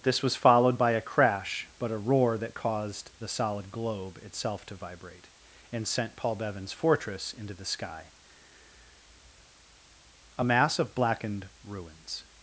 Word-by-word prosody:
This 130 Hz, 0 st, +2 dB
was 130 Hz, -1 st, +2 dB
followed 125 Hz, 0 st, +7 dB
by 120 Hz, -1 st, +4 dB
a 115 Hz, -1 st, +1 dB
crash -, -, +2 dB
but 120 Hz, -2 st, -4 dB
a 110 Hz, -, -2 dB
roar 120 Hz, +1 st, +3 dB
that 115 Hz, +1 st, -7 dB
caused 105 Hz, -3 st, -4 dB
the 115 Hz, -, -10 dB
solid 100 Hz, 0 st, -3 dB
globe 105 Hz, -5 st, -6 dB
itself -, -, -6 dB
to -, -, -12 dB
vibrate -, -, -15 dB, 0.4 s
and 115 Hz, -2 st, -5 dB
sent 120 Hz, -3 st, -1 dB
Paul 115 Hz, -2 st, -2 dB
Bevan's 100 Hz, -3 st, -7 dB
fortress 145 Hz, -12 st, 0 dB
into 105 Hz, -2 st, -10 dB
the 95 Hz, 0 st, -16 dB
sky -, -, -6 dB, 2.3 s
a -, -, +3 dB
mass 125 Hz, +5 st, +4 dB
of -, -, -1 dB
blackened 110 Hz, -5 st, -1 dB, 0.2 s
ruins. 85 Hz, -6 st, -10 dB
110 Hz, 145 wpm, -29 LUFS, 100-120 Hz, 2.3 s, followed